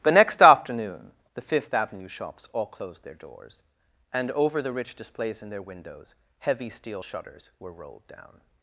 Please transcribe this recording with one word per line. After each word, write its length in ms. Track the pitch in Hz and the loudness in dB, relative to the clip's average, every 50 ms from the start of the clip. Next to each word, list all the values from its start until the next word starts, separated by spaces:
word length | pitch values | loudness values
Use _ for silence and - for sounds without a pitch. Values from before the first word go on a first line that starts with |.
| - | 4
The 80 | 151 | 8
next 300 | 160 196 214 208 - - | 8 8 6 6 8 10
afternoon 720 | 180 160 139 - - - 123 117 110 101 87 - - - - _ _ _ _ | 12 12 12 10 6 -8 -6 -6 -6 -8 -10 -14 -18 -20 -20 _ _ _ _
the 60 | 127 | -16
Fifth 340 | - - 156 147 - - - | -6 -2 -2 -2 -2 -2 -2
Avenue 320 | 113 110 - 104 95 95 | -2 -2 -4 -8 -16 -14
shops 400 | 92 - - - 82 - - - - - | -14 -12 -12 -12 -12 -12 -16 -20 -8 -6
all 120 | 117 107 | -6 -6
closed 380 | 104 - - 104 92 82 - _ | -6 -10 -12 -12 -12 -12 -16 _
their 100 | - 71 | -18 -18
doors, 480 | - 80 73 57 50 50 58 - - _ _ _ _ _ _ _ _ _ _ | -16 -18 -18 -18 -20 -20 -20 -20 -20 _ _ _ _ _ _ _ _ _ _
and 200 | - 127 127 123 | -6 -6 -6 -4
over 280 | 139 147 147 151 147 151 | -2 0 0 0 0 -4
the 120 | 131 131 | -6 -4
rich 240 | 123 127 120 - - | -6 -6 -8 -8 -12
displays 480 | - 110 - _ - 113 113 107 - 110 | -16 -16 -16 _ -6 -6 -6 -6 -8 -12
in 80 | 104 | -12
their 100 | 104 98 | -12 -12
windows 540 | 95 95 92 90 85 85 73 73 - - - _ _ _ _ _ | -12 -14 -16 -16 -16 -16 -18 -18 -20 -20 -20 _ _ _ _ _
heavy 320 | - 147 131 117 127 113 | -2 -2 -2 -2 -6 -12
steel 320 | - - - 120 104 95 | -12 -12 -12 -10 -10 -10
shutters 500 | 92 - - 85 - - 69 - - - _ _ | -10 -10 -12 -12 -12 -12 -20 -20 -20 -20 _ _
were 140 | 95 90 85 | -16 -16 -14
rolled 340 | 85 78 71 57 50 _ | -14 -16 -18 -18 -20 _
down. 320 | - - - - - - - _ _ _ _ | -20 -20 -20 -20 -20 -20 -20 _ _ _ _